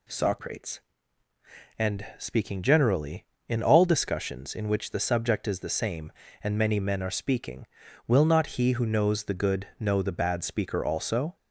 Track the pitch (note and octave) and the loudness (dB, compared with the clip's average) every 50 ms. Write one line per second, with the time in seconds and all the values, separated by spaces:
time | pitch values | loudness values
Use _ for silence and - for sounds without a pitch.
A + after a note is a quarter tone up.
0 | _ - - - - - G2+ - - - - - - - - - _ _ _ _ | _ -14 -6 -2 0 0 0 -2 -8 -12 -12 -12 -12 -14 -14 -14 _ _ _ _
1 | _ _ _ _ _ _ _ _ _ - - - - _ _ - A2+ G#2+ G2+ G2 | _ _ _ _ _ _ _ _ _ -20 -20 -20 -20 _ _ -2 -2 -2 -2 -4
2 | - - - - - - - A2+ G2+ - G2+ F#2+ F#2 A#2+ D3 D#3+ C#3+ A#2 G2 D#2 | -8 -12 -12 -14 -14 0 0 0 0 0 -6 -2 2 4 4 6 6 2 2 0
3 | D2 D2 E2 G2 _ _ _ _ _ - A#2 A2+ G#2 G#2+ B2+ E3 F#3 E3+ E3+ - | -2 -6 -8 -10 _ _ _ _ _ -4 -4 0 4 6 6 6 6 6 2 0
4 | - - E2 D2+ - - C2 B1 C2 - - - G#2+ G#2+ G#2+ G#2+ - - - G2 | 0 -2 -4 -4 -4 -8 -10 -10 -10 -10 -8 -6 0 0 0 -2 -2 -4 -6 -4
5 | - - B2 A2+ A#2 A#2+ A2 - - A2 G2 F#2 - E2+ - - A#2+ G#2 F2 D#2+ | 0 0 0 0 2 0 0 0 0 -4 -4 -4 -4 -6 -4 -4 -4 -4 -4 -6
6 | D#2 F2+ - - - - - _ - G#2 G#2 G#2+ A2 A2 A2 G#2 F#2+ G2+ G2 F#2+ | -8 -10 -14 -18 -20 -20 -20 _ -4 -2 0 2 2 2 2 0 0 0 -2 -2
7 | F#2+ F#2 - - - - C3 A#2+ - - B1+ C2 - _ _ - - - - - | -2 -4 -6 -4 -2 -2 -2 -2 -2 -8 -12 -12 -16 _ _ -20 -20 -20 -20 -16
8 | _ - A#2+ C#3 D#3 D#3+ E3 D#3+ D#3 - - - B2 B2+ B2+ A#2+ A#2+ A2+ A2 G#2+ | _ 4 4 6 6 6 4 2 2 0 -2 0 2 2 2 2 0 0 2 2
9 | G#2 G#2 G#2+ G#2 - - G2 F2+ G2+ G2 G2 G2 G2 - - _ A2+ G#2 G2+ G2 | 2 2 0 0 -2 -6 -2 0 0 0 0 0 -4 -10 -10 _ 0 2 2 2
10 | F#2 F#2+ F2+ - F2 F2 F2 F2 - - - G#2+ F#2+ - - F2 B1 C2+ D#2+ D#2+ | 2 0 -2 -2 -2 -2 -2 -2 -6 -6 -4 -4 -4 -2 -2 -2 -2 0 -2 -2
11 | - - A2+ A#2+ C#3+ E3+ - _ _ _ | -2 -2 -2 -2 -2 -2 -6 _ _ _